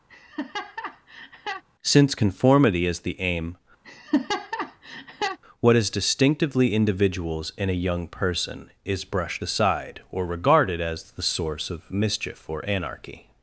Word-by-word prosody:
Since 140 -1 +6
conformity 110 -2 +4
is 85 0 -2
the 90 - -6
aim, 85 -1 -2 2.0
what 120 -1 +7
is 105 -4 +2
distinctively 135 - +3
individuals 90 -7 0
in 100 -2 -2
a - - 0
young 90 -1 -2
person 90 0 -3
is 95 0 -3
brushed 95 -3 -4
aside, - - 0
or 95 - -3
regarded 90 - +3
as 80 -1 -5
the - - -11
source 75 0 -1
of 85 -3 -10
mischief 105 -1 -2
or 80 -1 -6
anarchy. 95 -4 -5
95 Hz, 110 wpm, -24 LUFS, 85-110 Hz, 2.0 s, what